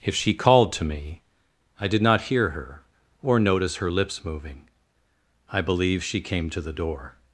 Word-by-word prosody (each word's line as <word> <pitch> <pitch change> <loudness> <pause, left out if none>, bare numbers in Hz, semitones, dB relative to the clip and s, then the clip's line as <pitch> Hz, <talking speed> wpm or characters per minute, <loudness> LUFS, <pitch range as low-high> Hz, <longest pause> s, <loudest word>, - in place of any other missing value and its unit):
"'If - - -2
she 105 - +2
called 125 -1 +6
to 80 - -3
me, 75 +1 -9 0.6
I - - -2
did 110 0 +1
not 110 0 +4
hear 120 -6 +2
her 75 - -13 0.4
or 120 -2 +3
notice 95 -3 +2
her 90 -3 -3
lips 95 +2 -2
moving. 75 -2 -11 0.8
I - - 0
believe 90 -1 0
she - - -3
came 85 -3 -4
to 85 - -6
the 80 0 -9
door. 80 -5 -8
90 Hz, 180 wpm, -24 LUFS, 80-110 Hz, 0.8 s, called